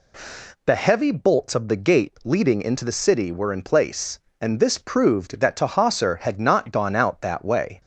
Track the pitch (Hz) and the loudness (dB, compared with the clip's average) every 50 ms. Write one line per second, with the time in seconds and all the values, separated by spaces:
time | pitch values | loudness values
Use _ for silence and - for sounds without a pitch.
0 | _ _ _ - - - - - - - - _ _ - 123 - - - 220 226 | _ _ _ -20 -18 -18 -18 -18 -20 -20 -20 _ _ 0 0 2 2 2 2 2
1 | 294 294 226 135 - 196 170 127 - - - 123 113 107 113 101 98 160 180 135 | 2 -2 -2 2 2 2 2 2 0 -2 -4 -4 0 0 -2 0 2 4 4 4
2 | 104 - _ - - 110 151 196 214 139 113 104 - 113 123 - 123 117 113 - | 2 0 _ -12 -4 -2 0 2 4 2 2 2 0 -2 -4 -2 -4 -6 -6 0
3 | - - 190 120 98 87 85 87 101 104 98 95 90 - - 156 110 62 - - | 2 2 2 2 0 -4 -4 -4 -4 -4 -4 -6 -2 2 2 2 2 2 -4 -8
4 | - - - - _ _ _ _ 110 110 110 120 208 262 - - _ - - 247 | -10 -10 -10 -14 _ _ _ _ -4 -2 2 2 2 0 0 -4 _ -4 0 2
5 | 262 165 113 98 87 - - - 131 101 - - 151 127 - 190 220 240 220 - | 4 4 2 2 -2 -8 -2 0 0 0 2 0 -4 0 2 0 0 2 0 0
6 | 117 95 85 - - 104 95 101 110 131 185 220 - 117 - 113 101 98 98 110 | 0 -2 -2 -2 -4 -6 -4 0 0 0 0 0 -2 -4 -4 -2 -2 0 2 2
7 | 123 98 - _ - 92 85 - - 95 120 104 - - 101 - _ | 0 0 -2 _ -6 -6 -6 -6 -4 -2 -2 -2 -2 -6 -10 -18 _